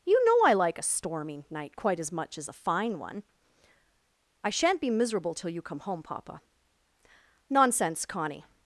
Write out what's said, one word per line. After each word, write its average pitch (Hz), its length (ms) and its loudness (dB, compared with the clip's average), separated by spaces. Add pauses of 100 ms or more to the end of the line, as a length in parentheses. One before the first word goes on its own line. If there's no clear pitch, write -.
You 466 200 6
know 453 240 6
I 233 40 6
like 180 240 2
a - 60 -8
stormy 151 640 -4
night 151 260 -8
quite 208 240 0
as 156 120 -6
much 160 260 -8
as 151 100 -12
a - 60 -14
fine 190 460 -2
one." 131 240 -12 (1200)
"I 208 60 -2
shan't 339 320 0
be 269 80 0
miserable 220 440 0
till 175 160 -6
you 165 120 -6
come 147 180 -10
home, 175 240 -8
papa." - 380 -12 (1080)
"Nonsense, 240 560 4
Connie. 156 400 -6 (200)